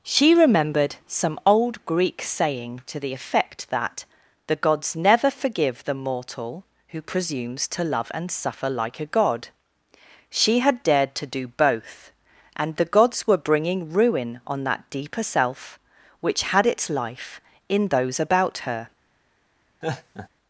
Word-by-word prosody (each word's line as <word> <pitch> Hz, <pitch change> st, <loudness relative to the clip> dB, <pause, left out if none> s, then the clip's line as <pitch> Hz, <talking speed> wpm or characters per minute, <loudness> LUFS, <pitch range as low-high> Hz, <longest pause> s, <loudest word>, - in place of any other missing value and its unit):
She 300 Hz, +4 st, +6 dB
remembered 155 Hz, -, +4 dB
some 165 Hz, -4 st, -2 dB
old 220 Hz, +3 st, +4 dB
Greek 175 Hz, +3 st, 0 dB
saying 125 Hz, -4 st, -3 dB
to 150 Hz, -, -7 dB
the 140 Hz, -2 st, -5 dB
effect 130 Hz, -, -2 dB
that -, -, -4 dB, 0.4 s
the 155 Hz, -, +1 dB
gods 155 Hz, +1 st, 0 dB
never 215 Hz, +11 st, +5 dB
forgive 225 Hz, -, -2 dB
the 140 Hz, -, -2 dB
mortal 130 Hz, +3 st, -7 dB, 0.2 s
who 160 Hz, -1 st, -9 dB
presumes 140 Hz, -7 st, -3 dB
to 175 Hz, -, -3 dB
love 140 Hz, -8 st, -3 dB
and 175 Hz, +3 st, -6 dB
suffer 135 Hz, -, -3 dB
like 120 Hz, 0 st, -4 dB
a 155 Hz, -, -4 dB
god. 215 Hz, +9 st, 0 dB, 0.8 s
She 225 Hz, +3 st, +4 dB
had 260 Hz, -1 st, +2 dB
dared 140 Hz, -3 st, +3 dB
to 150 Hz, -, -5 dB
do 130 Hz, -1 st, -6 dB
both, 125 Hz, -3 st, -1 dB, 0.4 s
and 155 Hz, +1 st, -4 dB
the 170 Hz, -, +2 dB
gods 220 Hz, +9 st, +4 dB
were 205 Hz, -3 st, +6 dB
bringing 160 Hz, +2 st, -1 dB
ruin 145 Hz, -, +1 dB
on 140 Hz, -1 st, -5 dB
that 135 Hz, -, -3 dB
deeper 145 Hz, +10 st, -6 dB
self 130 Hz, -, -2 dB, 0.4 s
which -, -, 0 dB
had -, -, +4 dB
its 480 Hz, -, 0 dB
life -, -, -6 dB, 0.3 s
in 200 Hz, +1 st, +1 dB
those 130 Hz, -3 st, 0 dB
about 185 Hz, +3 st, +1 dB
her. 115 Hz, -3 st, -6 dB
155 Hz, 145 wpm, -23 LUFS, 135-195 Hz, 0.8 s, She